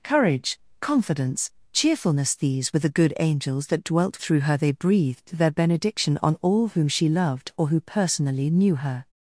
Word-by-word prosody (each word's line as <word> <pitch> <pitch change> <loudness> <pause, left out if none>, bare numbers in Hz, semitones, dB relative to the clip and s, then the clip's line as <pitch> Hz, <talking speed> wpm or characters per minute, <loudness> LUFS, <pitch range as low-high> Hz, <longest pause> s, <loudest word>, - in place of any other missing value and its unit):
Courage, 245 - +1 0.2
confidence, 165 - -1 0.2
cheerfulness 185 - +2
these 130 -3 -2
were 160 - +2
the 155 -2 -2
good 160 -2 +3
angels 145 -2 -1
that 165 0 -2
dwelt 170 +3 -1
through 155 -5 +1
her 150 +1 +1
they 145 0 +1
breathed 170 0 -1
their 165 -1 +3
benediction 170 0 0
on 155 - +1
all 215 +6 +2
whom 165 -6 0
she 155 +3 +1
loved 155 -6 -1
or 165 -3 0
who 160 +2 +1
personally 150 -8 -1
knew 185 +2 +3
her. 135 -2 -6
160 Hz, 170 wpm, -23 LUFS, 140-180 Hz, 0.2 s, good